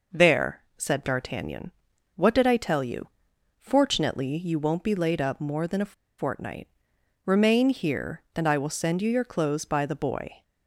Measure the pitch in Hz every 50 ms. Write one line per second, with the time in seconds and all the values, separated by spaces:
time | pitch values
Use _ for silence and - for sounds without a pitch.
0 | _ _ - 156 175 170 139 - 67 65 - - _ _ _ _ - - 147 135
1 | - - 131 127 - - 131 104 78 76 69 53 - - _ _ _ _ _ _
2 | _ _ _ - 165 220 226 254 247 254 247 233 - - 165 143 135 120 - -
3 | - _ _ _ _ _ _ _ _ _ _ _ _ - - 277 285 269 - -
4 | 156 123 - - 135 131 143 165 185 175 165 151 147 151 160 180 - 220 214 180
5 | 170 165 170 160 139 135 131 - 151 143 143 156 165 175 - 190 208 - - _
6 | _ _ _ _ 151 139 104 - - 101 - - - _ _ _ _ _ _ _
7 | _ _ _ _ _ - 190 202 214 220 226 240 254 269 254 - - 156 131 85
8 | 62 - - - _ _ _ - 160 156 147 143 135 156 - - - 165 170 180
9 | 208 226 233 254 247 _ - - 160 147 147 156 - _ 151 147 143 139 151 139
10 | 151 135 - - - - - - _ _ _ _ _